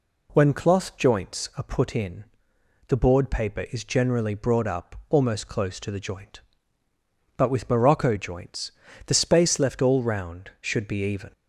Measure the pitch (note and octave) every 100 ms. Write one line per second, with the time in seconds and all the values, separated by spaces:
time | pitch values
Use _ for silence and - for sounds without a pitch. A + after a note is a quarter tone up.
0 | _ _ _ - D3 C3+ E3 F#3 - -
1 | C3+ G#2 F2 - - - - - C3 A#2+
2 | F#2+ F#2+ - _ _ _ _ _ _ B2
3 | B2+ C3 C3+ - G#2+ F#2+ F#2 A#2 - C3
4 | B2 A#2+ G#2+ G#2 A#2+ A#2 G#2+ F2 - -
5 | - D3+ B2+ G#2+ - - F#2+ - - G2+
6 | - F#2+ G2+ - _ _ _ _ _ _
7 | _ _ _ - B2+ C3 - A#2+ B2 D#3
8 | C3 G#2 - F2 F#2+ - - _ - -
9 | - - - E3+ F3 - C3+ - B2+ C3+
10 | A#2 G#2 F2 F2 F#2+ _ - A#2+ G#2+ G#2
11 | G2 G2 - _